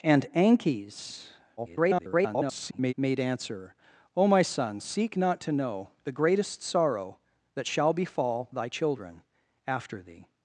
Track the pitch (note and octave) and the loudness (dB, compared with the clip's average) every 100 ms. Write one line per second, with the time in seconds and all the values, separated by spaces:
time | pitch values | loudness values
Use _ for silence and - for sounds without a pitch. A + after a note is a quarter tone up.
0 | D#3+ D3 C3 E3+ G3+ A#3 E3+ A2+ G2+ - | 6 4 4 2 6 6 4 -2 -8 -16
1 | - - - - _ - A#2 - E3+ F3+ | -16 -16 -20 -20 _ -12 -8 0 2 2
2 | - E3+ G#3 A2 C#3 - - - B2+ B2+ | 0 0 2 0 -2 -4 -12 -2 -2 0
3 | C3+ C3 B2+ B2+ - G2+ F#2 _ _ _ | 0 0 0 -2 -6 -10 -12 _ _ _
4 | _ - G3+ G3 F3 - A#2 G2+ - - | _ 2 6 6 4 0 -2 -4 -6 -2
5 | A3 F#3 F#3 F3 - C#3+ C3 G2 F#2+ _ | -2 0 0 -2 -2 -2 -2 -6 -10 _
6 | - C3 D#3+ G3 G3 - - F3+ D#3 G#2+ | -12 0 2 2 -2 -8 -2 0 2 0
7 | F#2+ - _ _ _ - B2+ - D#3 E3 | -8 -16 _ _ _ -10 -4 0 2 2
8 | F3+ - B2 A#2 B2 B2 A#2+ - D#3+ B2+ | -2 -2 -2 -2 -6 -8 -6 -2 -2 -2
9 | F2+ E2+ _ _ _ _ - C3 - G#2+ | -8 -18 _ _ _ _ -6 -6 -6 -14
10 | F2+ E2+ - _ | -14 -20 -20 _